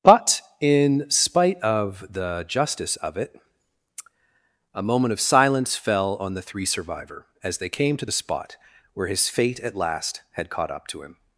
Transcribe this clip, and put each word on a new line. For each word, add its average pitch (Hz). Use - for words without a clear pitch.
But, -
in 143
spite 180
of 104
the 87
justice -
of 78
it, -
a 98
moment 120
of 101
silence 135
fell 98
on 95
the 95
three 95
survivor 80
as 92
they 92
came 143
to -
the -
spot -
where 95
his 95
fate 123
at 117
last 82
had 80
caught 80
up 71
to 76
him. 73